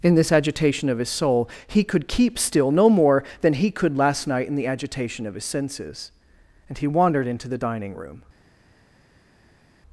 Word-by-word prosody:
In 175 Hz, 0 st, +5 dB
this 160 Hz, +1 st, +3 dB
agitation 150 Hz, -2 st, +2 dB
of 125 Hz, -, -1 dB
his 125 Hz, 0 st, -4 dB
soul 125 Hz, -6 st, 0 dB, 0.2 s
he 210 Hz, 0 st, +2 dB
could 185 Hz, -2 st, -2 dB
keep 245 Hz, -2 st, +1 dB
still 140 Hz, -5 st, +2 dB
no 195 Hz, +9 st, +6 dB
more 145 Hz, -10 st, +5 dB, 0.2 s
than 165 Hz, -2 st, +4 dB
he 200 Hz, +10 st, 0 dB
could 170 Hz, -6 st, -2 dB
last 140 Hz, 0 st, +1 dB
night 130 Hz, -3 st, -2 dB
in 145 Hz, -, -5 dB
the 140 Hz, -, -3 dB
agitation 125 Hz, -3 st, -6 dB
of 100 Hz, -, -11 dB
his 105 Hz, -, -9 dB
senses; 140 Hz, -, -7 dB, 0.6 s
and 135 Hz, -, -13 dB
he 145 Hz, -, -2 dB
wandered 150 Hz, -4 st, +2 dB
into 120 Hz, 0 st, -7 dB
the 125 Hz, 0 st, -6 dB
dining 115 Hz, -6 st, -6 dB
room. -, -, -16 dB
140 Hz, 180 wpm, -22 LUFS, 125-160 Hz, 0.6 s, no